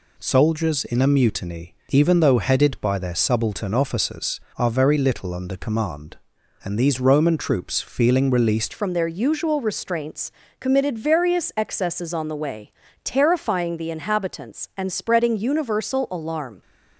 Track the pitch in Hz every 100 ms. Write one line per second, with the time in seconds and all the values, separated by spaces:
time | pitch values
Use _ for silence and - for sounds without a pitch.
0 | _ _ - 131 160 156 160 151 - 120
1 | 135 143 120 - 87 85 82 _ - 135
2 | 147 175 156 123 113 135 147 - 104 98
3 | 90 87 - 123 113 101 101 110 139 107
4 | - - - - - - 120 117 135 151
5 | 135 - 92 90 90 92 - 110 98 76
6 | 78 - _ _ _ _ 98 104 135 123
7 | 127 143 165 160 - 104 - - - -
8 | 117 127 135 123 113 110 - - 196 175
9 | 165 170 262 311 320 302 226 - - 170
10 | 151 - - _ _ _ 262 269 277 226
11 | 262 320 349 349 - - 220 - 180 -
12 | 170 165 156 151 147 110 107 _ _ _
13 | - 254 294 349 - 185 170 165 165 160
14 | 156 214 190 - 117 - - - 190 -
15 | - 233 233 220 226 302 247 214 - 262
16 | 269 175 156 160 131 92 _ _ _